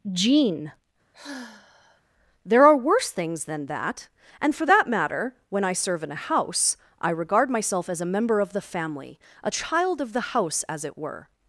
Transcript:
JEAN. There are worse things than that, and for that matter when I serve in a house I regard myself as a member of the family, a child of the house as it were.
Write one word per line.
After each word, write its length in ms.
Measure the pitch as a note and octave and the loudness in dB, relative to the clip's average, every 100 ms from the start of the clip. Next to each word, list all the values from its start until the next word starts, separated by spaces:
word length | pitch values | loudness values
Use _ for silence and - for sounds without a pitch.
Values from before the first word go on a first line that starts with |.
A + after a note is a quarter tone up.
| G#3 | -4
JEAN. 600 | F3+ G#3 D4 B3+ D3+ D3+ - _ _ _ - C#4+ C4+ A#3 G#3+ - _ _ _ _ _ _ _ | 0 4 4 4 0 -8 -14 _ _ _ -20 -16 -14 -14 -18 -20 _ _ _ _ _ _ _
There 220 | F#3 A#3 C#4+ | 2 8 8
are 100 | D4 | 8
worse 340 | B3 A4+ - | 4 2 0
things 360 | - E3 E3 - | -4 -4 -6 -6
than 200 | D3+ C#3 | -8 -6
that, 400 | C#3+ D3 - - _ - - | -6 -6 -8 -16 _ -20 -4
and 120 | D4+ | -2
for 120 | - D#4 | 0 4
that 220 | G4+ D#4 | 4 4
matter 460 | G#3+ D3+ C#3+ A#3 _ _ | 0 -2 -2 -6 _ _
when 160 | G3 | -2
I 80 | F#3+ | -2
serve 320 | F3+ - F3 | -2 -2 -4
in 80 | D3+ | -4
a 140 | - - | -10 -2
house 500 | D#4 - - - - _ _ | -2 0 -2 -2 -2 _ _
I 100 | E3 | -2
regard 380 | E3 E3 G#3+ C4 | -2 2 2 4
myself 400 | A#3 - F#3 F3 | 0 0 -2 -2
as 140 | E3+ | -4
a 40 | F3 | -2
member 340 | G3 A#3 G#3 | 0 2 2
of 120 | G3 | 2
the 100 | G3 | -4
family, 560 | - F3+ D#3+ C#3+ C3 C#3+ - - | -6 -6 -6 -8 -12 -20 -20 -8
a 80 | A3 | -6
child 520 | - - E4 F#4 D#4 | -4 -2 0 0 0
of 120 | B3+ | -2
the 200 | F#3 - | -4 -2
house 320 | A#3+ E3+ - - | -2 0 -4 -6
as 140 | D#3 | -6
it 160 | D3 - | -8 -8
were. 300 | D3 - D3+ _ | -10 -10 -16 _